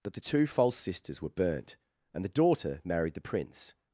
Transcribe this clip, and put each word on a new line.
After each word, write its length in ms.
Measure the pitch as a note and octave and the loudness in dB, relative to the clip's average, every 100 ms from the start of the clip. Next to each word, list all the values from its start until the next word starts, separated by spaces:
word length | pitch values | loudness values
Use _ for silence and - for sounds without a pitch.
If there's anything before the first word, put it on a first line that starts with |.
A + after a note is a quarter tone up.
That 100 | - | -10
the 80 | - | -8
two 260 | - D3 D3+ | 0 2 4
false 300 | - B2 - | 4 2 2
sisters 440 | - F2+ - C#2 | -6 -6 -8 -8
were 100 | F2+ | -8
burnt, 460 | - F2+ C#2+ - - _ _ _ | 0 0 0 -6 -20 _ _ _
and 100 | E2+ | -8
the 60 | G2 | -4
daughter 500 | - E3+ E3 D2+ C#2 | 2 4 4 -2 -6
married 300 | F2+ E2+ E2 | -2 0 0
the 60 | D#2+ | -4
prince. 540 | - G2 C#2+ - - - _ | -6 -4 -4 -8 -10 -12 _